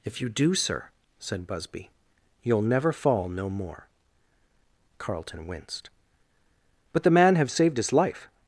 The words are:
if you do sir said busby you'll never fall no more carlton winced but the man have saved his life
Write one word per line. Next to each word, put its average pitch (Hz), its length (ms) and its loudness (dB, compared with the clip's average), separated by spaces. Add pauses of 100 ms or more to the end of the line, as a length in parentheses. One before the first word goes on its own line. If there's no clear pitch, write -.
if - 160 -8
you 123 100 -4
do 143 260 2
sir - 340 -4 (300)
said 92 260 -8
busby - 460 -10 (500)
you'll 113 220 2
never 127 280 2
fall 117 380 0
no 92 220 -6
more 95 400 -8 (1080)
carlton 80 480 -10
winced - 440 -12 (1040)
but 160 100 -2
the 170 80 6
man 180 240 6
have 147 160 2
saved 165 260 2
his 113 140 -2
life 160 380 0 (180)